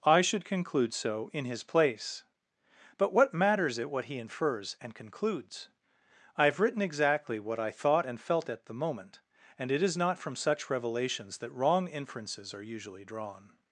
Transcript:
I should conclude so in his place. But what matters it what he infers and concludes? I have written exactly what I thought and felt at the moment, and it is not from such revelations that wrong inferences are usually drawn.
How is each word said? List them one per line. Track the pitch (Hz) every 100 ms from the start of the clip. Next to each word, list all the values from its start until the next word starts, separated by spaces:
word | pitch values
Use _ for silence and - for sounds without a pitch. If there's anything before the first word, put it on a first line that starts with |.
I | - 165
should | 180 208
conclude | - 190 175 147 117
so | - 117 107 117
in | 156
his | 127 117
place. | - 160 151 110 - - _ _ _ _ _ _ - -
But | 196
what | 190 269
matters | 165 196 208 160 117
it | 135
what | 135 117
he | 135
infers | 113 - 156 113 98 -
and | 113
concludes? | - 113 - 214 175 - - - _ _ _ _ _ - -
I | 147
have | 143
written | 220 220
exactly | 190 143 143 147 - 110
what | 104 110
I | 110
thought | - 143 156
and | 131 120
felt | - 170 -
at | 113 -
the |
moment, | 117 160 120 95 - _ _ - -
and | 131
it | 143
is | 190 165
not | 175 175
from | 156 127
such | - 151 -
revelations | 131 117 117 127 - 101 -
that | 117
wrong | 135 139 180 180
inferences | 147 139 123 104 - 101
are | 101
usually | 107 113 101 95 98
drawn. | 110 107 98 101 _ _